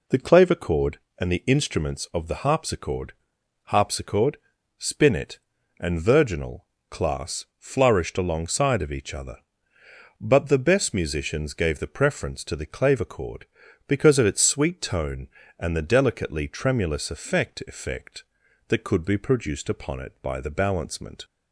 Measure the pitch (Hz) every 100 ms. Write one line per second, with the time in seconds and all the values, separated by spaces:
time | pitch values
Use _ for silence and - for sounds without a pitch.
0 | _ 131 - 170 180 175 - 76 71 -
1 | _ _ 92 87 - 139 - 90 73 71
2 | - 85 82 - 139 156 - - - 65
3 | 65 _ _ _ _ _ - 104 101 -
4 | - 104 127 - _ _ _ _ - -
5 | 147 82 62 - _ _ _ _ 87 85
6 | 90 143 135 78 64 64 _ _ _ -
7 | 82 67 67 - - _ - - 131 101
8 | 82 - 90 80 82 - 143 117 78 71
9 | - 69 65 58 _ _ _ _ - -
10 | - _ 110 135 139 139 131 196 - 98
11 | 78 73 - 78 76 - 82 76 - -
12 | 143 - 69 67 - 76 78 - 135 127
13 | 90 - 60 57 - _ - _ - 143
14 | 156 139 104 - - - 156 180 - 90
15 | 73 65 67 - - - 87 82 78 123
16 | 135 - - 78 71 - 135 127 85 71
17 | - - - 180 127 - - - - 67
18 | - - _ _ _ _ _ 117 - 95
19 | 80 101 - 127 - 71 - - - 67
20 | 65 _ 67 65 71 73 98 92 67 -
21 | - - - _ _